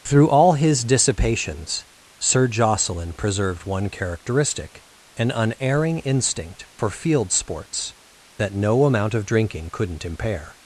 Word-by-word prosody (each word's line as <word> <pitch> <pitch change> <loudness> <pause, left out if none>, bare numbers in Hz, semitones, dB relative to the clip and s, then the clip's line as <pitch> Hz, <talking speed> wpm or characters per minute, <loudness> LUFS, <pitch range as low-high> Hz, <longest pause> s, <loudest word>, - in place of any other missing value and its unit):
Through 145 +2 +6
all 155 +5 +7
his 150 -4 +3
dissipations 115 -3 +1 0.3
Sir 130 0 +4
Jocelyn 105 -7 0
preserved 95 -3 -3
one 95 +1 -4
characteristic, 100 - -3 0.3
an 115 +2 0
unerring 135 +8 -1
instinct 125 - -2
for - - -2
field 145 - -1
sports - - -2 0.4
that 105 -2 -3
no 105 +7 +3
amount 110 -6 +1
of 110 -3 -2
drinking 105 -7 -1
couldn't 85 -2 -6
impair. 85 -1 -7
110 Hz, 125 wpm, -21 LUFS, 95-135 Hz, 0.4 s, all